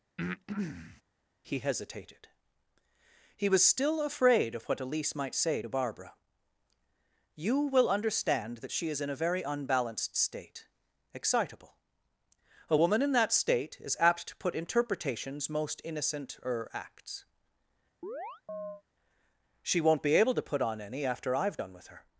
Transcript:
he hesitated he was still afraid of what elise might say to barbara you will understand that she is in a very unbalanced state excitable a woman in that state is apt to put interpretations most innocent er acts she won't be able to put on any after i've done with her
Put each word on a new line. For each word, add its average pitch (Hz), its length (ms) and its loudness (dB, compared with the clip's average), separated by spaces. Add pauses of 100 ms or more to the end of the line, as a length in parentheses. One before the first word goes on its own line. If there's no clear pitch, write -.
(1500)
he 135 140 -4
hesitated 107 680 -6 (1080)
he 202 120 0
was 185 160 6
still 302 380 2
afraid 233 540 4
of 110 80 -6
what 123 160 0
elise 135 340 -2
might 139 220 -4
say 143 260 0
to 110 80 -6
barbara 107 460 -4 (1200)
you 220 240 2
will 262 300 4
understand 147 680 0
that 120 140 -10
she - 160 -2
is 147 140 -2
in 143 80 -2
a 139 120 -4
very 180 200 0
unbalanced 131 760 -2
state - 520 -4 (440)
excitable - 640 -2 (920)
a 156 80 6
woman 175 260 6
in 285 120 2
that 233 200 2
state - 480 0
is 139 180 -4
apt 170 280 4
to - 80 -14
put - 200 -2
interpretations 156 920 -2
most 151 340 -4
innocent 147 600 -4
er 120 300 -2
acts - 520 -12 (2250)
she - 180 0
won't 156 220 4
be 147 140 2
able 220 180 6
to 160 160 -2
put 135 140 0
on 110 180 -2
any 120 240 -6
after 127 300 -2
i've 170 240 -2
done 95 160 -8
with 90 160 -20
her - 180 -20 (140)